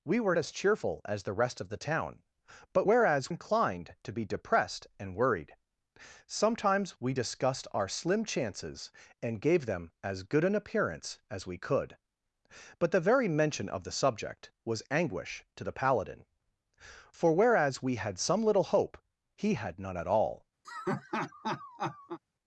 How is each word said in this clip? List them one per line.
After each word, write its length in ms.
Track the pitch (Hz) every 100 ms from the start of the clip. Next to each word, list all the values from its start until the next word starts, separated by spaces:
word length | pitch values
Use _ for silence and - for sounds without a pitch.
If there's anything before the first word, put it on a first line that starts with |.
We 160 | 139 226
were 160 | 208 175
as 140 | -
cheerful 500 | - 190 214 101 78
as 180 | - 104
the 100 | 110
rest 280 | 98 123 -
of 80 | 98
the 80 | 104
town, 480 | - 156 80 57 _ _ _ - -
but 160 | 185
whereas 480 | 165 240 208 147 -
inclined 680 | 170 - 220 175 90 85 -
to 100 | -
be 140 | 110 107
depressed 640 | 101 - 220 104 - - -
and 180 | 98 92
worried. 400 | 127 92 73 - _ _ _ - - - _
Sometimes 760 | - 214 233 202 196 190 -
we 140 | 123
discussed 560 | 135 113 - 131 131 -
our 120 | 110 95
slim 380 | - 165 208
chances 680 | 214 180 117 - 82 69 - - - _
and 220 | 120 110
gave 240 | 139 175 117
them 260 | 90 82 _
as 200 | 101 95
good 200 | 95 147
an 120 | 180
appearance 680 | 208 208 220 127 78 - - _
as 160 | 95 92
we 120 | 90
could. 400 | - 131 71 - _ _ _ _ _ - - -
But 140 | 170
the 80 | 190
very 280 | 165 269 220
mention 400 | 151 156 - 101
of 160 | 95
the 80 | 92
subject 580 | - 139 107 73 - - _
was 180 | - 110 -
anguish 540 | 143 165 90 - - _ -
to 80 |
the 140 | 98 -
Paladin; 460 | 131 120 90 62 - _ _ _ _ _ - - -
for 220 | - 170
whereas 480 | 160 240 214 143 131
we 140 | 131 120
had 220 | 104 92
some 240 | - 190
little 220 | 214 202
hope, 320 | 165 196 107 - _ _ _ _
he 160 | 208
had 260 | 156 101 82
none 200 | 95 90
at 100 | 82
all. 380 | 107 78 - _ _ - - - - - - - - 226 1077 1077 - 180 - - - _ _